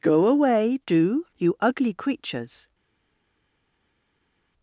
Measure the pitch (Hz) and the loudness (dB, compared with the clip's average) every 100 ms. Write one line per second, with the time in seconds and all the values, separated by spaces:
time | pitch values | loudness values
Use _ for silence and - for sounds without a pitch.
0 | - 156 202 294 277 220 226 262 - 165 | 4 4 4 2 2 2 0 -4 0 0
1 | 170 269 349 _ 170 - 220 - 247 180 | 2 -2 -6 _ -2 0 -2 0 -4 -2
2 | 277 262 - 123 117 - - _ _ _ | -6 -6 -8 -12 -12 -18 -20 _ _ _
3 | _ _ _ _ _ _ _ _ _ _ | _ _ _ _ _ _ _ _ _ _
4 | _ _ _ _ _ _ | _ _ _ _ _ _